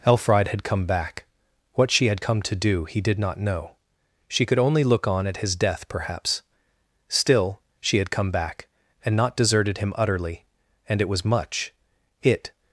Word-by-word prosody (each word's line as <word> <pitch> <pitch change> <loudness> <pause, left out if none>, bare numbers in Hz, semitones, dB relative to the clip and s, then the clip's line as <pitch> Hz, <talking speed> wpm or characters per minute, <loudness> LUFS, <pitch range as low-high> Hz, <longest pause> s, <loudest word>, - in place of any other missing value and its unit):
Elfride 110 -4 +5
had 105 -2 -5
come 100 -3 -1
back. 90 -3 -3 0.5
What 125 0 +3
she 125 - +6
had 105 -3 -1
come 115 -2 0
to 105 - -2
do 95 -4 0
he 105 +7 -4
did 105 +1 0
not 100 -1 -3
know. 100 -5 -4 0.5
She - - +2
could 130 - +1
only 145 +3 +4
look 120 -4 +3
on 95 -1 0
at 95 -2 -5
his 100 -4 -1
death, 90 - -1
perhaps. - - -3 0.7
Still, 95 +2 +3 0.2
she - - +2
had 95 - 0
come 100 -3 -1
back, 85 -3 -4 0.4
and 110 - +1
not 125 +2 +2
deserted 105 -4 +3
him 100 -2 -3
utterly, 90 -6 -2 0.4
and 105 -1 0
it 105 - +1
was 95 -3 -2
much. 120 +2 -1 0.5
It - - +2
105 Hz, 180 wpm, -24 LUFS, 95-110 Hz, 0.7 s, she